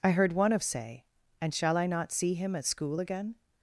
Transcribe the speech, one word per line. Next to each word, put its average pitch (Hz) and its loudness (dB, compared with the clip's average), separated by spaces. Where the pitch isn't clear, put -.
I 185 6
heard 180 4
one 202 4
of 220 0
say, 117 -8
"And 160 -2
shall 165 2
I 175 2
not 170 -2
see 180 0
him 185 -4
at 143 -6
school 156 -2
again?' 190 -6